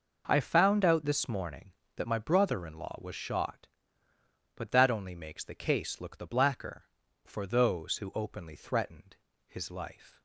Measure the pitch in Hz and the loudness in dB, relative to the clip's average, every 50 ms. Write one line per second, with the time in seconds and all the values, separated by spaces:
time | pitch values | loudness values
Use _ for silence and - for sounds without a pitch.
0 | _ _ _ _ _ - 139 147 - - - 165 185 202 208 208 196 175 165 160 | _ _ _ _ _ 2 2 2 2 4 4 6 6 6 4 4 6 6 4 4
1 | - 139 143 - - - 110 95 90 80 73 64 - 95 _ _ _ _ _ - | 2 0 -2 0 -2 -2 -2 -2 -2 -4 -6 -10 -14 -18 _ _ _ _ _ -6
2 | 104 117 120 117 107 - 165 190 202 180 131 95 85 80 78 80 80 - - - | -2 -2 -2 -2 2 2 4 4 4 4 0 -4 -4 -8 -8 -8 -8 -8 -8 -8
3 | 92 90 87 - - - 110 95 82 - - _ - _ _ _ _ _ _ _ | -8 -8 -8 -8 -6 -2 -2 0 -2 -2 -6 _ -20 _ _ _ _ _ _ _
4 | _ _ _ _ _ _ _ _ _ _ _ - 117 - - 127 131 127 117 104 | _ _ _ _ _ _ _ _ _ _ _ -10 -8 2 6 6 6 6 4 -2
5 | 98 92 90 87 82 78 78 - - - 87 _ - - 147 107 82 - - - | -4 -8 -8 -8 -10 -10 -10 -10 -10 -10 -10 _ -2 0 0 0 -2 -6 -8 -8
6 | 87 85 - _ 87 80 117 123 135 143 123 _ - - - - _ _ _ _ | -8 -10 -8 _ -10 -4 0 2 2 2 0 _ -10 -12 -12 -12 _ _ _ _
7 | _ _ _ _ _ - - 107 101 90 113 123 127 113 92 85 80 87 - - | _ _ _ _ _ -10 -8 -8 -4 0 2 4 4 4 2 -2 -4 -6 -6 -6
8 | 104 95 - 110 107 - - 104 85 80 78 - - - - 117 107 - - - | -6 -6 -4 -4 -6 -4 -8 -10 -10 -10 -14 -14 -8 -2 -2 -2 -2 -2 -10 -20
9 | - 98 - _ _ _ _ _ _ _ - 101 - - 113 95 82 - - _ | -20 -20 -20 _ _ _ _ _ _ _ -10 -10 -8 -6 -6 -8 -8 -8 -10 _
10 | - - _ _ | -20 -20 _ _